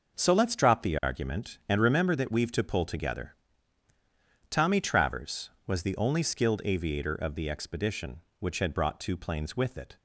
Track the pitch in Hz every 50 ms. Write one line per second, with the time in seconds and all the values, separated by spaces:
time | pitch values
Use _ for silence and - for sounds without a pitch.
0 | _ _ _ - - - 180 196 240 240 - - 147 123 117 - - 98 78 -
1 | - 65 65 - 71 65 71 98 - - - - _ - 101 101 110 120 135 160
2 | 185 185 170 139 131 - 110 117 120 117 120 110 - - - 92 82 - - 78
3 | 76 65 60 62 58 - - _ _ _ _ _ _ _ _ _ _ _ _ _
4 | _ _ _ _ _ _ _ _ _ _ - 160 156 175 202 202 - - - 98
5 | 76 65 65 62 - - - - - - _ _ _ - 95 87 82 98 95 -
6 | 104 127 147 170 160 - - - 120 113 110 98 - 104 95 87 82 80 73 73
7 | 69 78 76 - - 80 73 85 80 73 73 - - - - 78 101 107 98 -
8 | - 69 62 80 _ _ _ _ 104 90 - - 98 82 73 - 78 76 - _
9 | - - 92 87 - - 82 78 76 78 - 123 127 127 - - 64 - - _